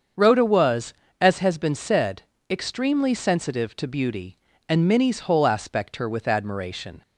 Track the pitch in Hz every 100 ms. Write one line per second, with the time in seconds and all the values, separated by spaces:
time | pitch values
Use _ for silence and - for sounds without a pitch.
0 | _ - 208 247 233 202 143 117 - _
1 | _ _ 185 - 190 160 160 143 - 196
2 | 107 95 _ _ _ 190 - - 269 285
3 | 269 240 - 175 - 127 113 - 143 143
4 | 127 107 92 _ _ _ - 160 175 226
5 | 262 214 - 165 139 107 - 110 101 -
6 | 117 113 120 107 104 101 90 92 98 95
7 | _